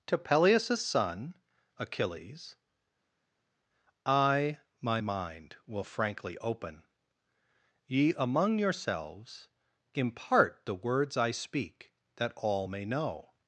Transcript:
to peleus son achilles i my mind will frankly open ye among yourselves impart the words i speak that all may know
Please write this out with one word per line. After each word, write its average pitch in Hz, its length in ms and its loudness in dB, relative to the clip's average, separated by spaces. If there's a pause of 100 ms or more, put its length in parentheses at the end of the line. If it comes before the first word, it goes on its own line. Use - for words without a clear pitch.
to 175 100 2
peleus 208 680 4
son 104 520 -2 (400)
achilles 101 760 -6 (1500)
i 139 540 4 (220)
my 113 200 0
mind 90 580 -4 (100)
will 101 180 -4
frankly 101 560 -4
open 87 420 -6 (1040)
ye 139 320 2
among 156 400 2
yourselves 101 920 -4 (460)
impart 131 720 2
the 107 80 -2
words 127 420 -2
i 117 140 2
speak - 640 -8 (220)
that 120 200 -2
all 98 320 0
may 98 180 -6
know 113 440 -4 (180)